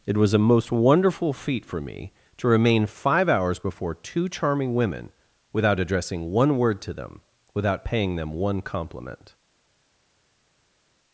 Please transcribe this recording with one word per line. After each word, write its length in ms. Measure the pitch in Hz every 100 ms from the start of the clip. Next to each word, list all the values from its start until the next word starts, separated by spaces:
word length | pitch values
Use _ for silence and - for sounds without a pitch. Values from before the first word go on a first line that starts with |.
It 120 | - 104
was 160 | 104
a 60 | 107
most 320 | 110 117 -
wonderful 600 | 120 120 160 190 - 165
feat 320 | 131 - 127
for 160 | - 85
me 320 | 69 50 80 _ _ -
to 100 | 123
remain 400 | 113 117 113 107
five 420 | - 139 160 185
hours 300 | 113 90 90
before 340 | 98 - 87
two 340 | 82 - 170 185
charming 460 | - 151 143 131
women 380 | 120 113 64 57 _ _ _ _
without 260 | 110 107 95
addressing 520 | 87 92 - 90 82
one 260 | 101 143 135
word 240 | 120 101
to 120 | -
them, 280 | 76 53 50 _ _ _
without 320 | 101 101 95
paying 300 | - 117 98
them 180 | 87 78
one 280 | 78 101 98
compliment. 760 | - 90 82 67 62 - - _ _ _ _ _ _ _ _ _ _ _ _ _ _ _ _ _ _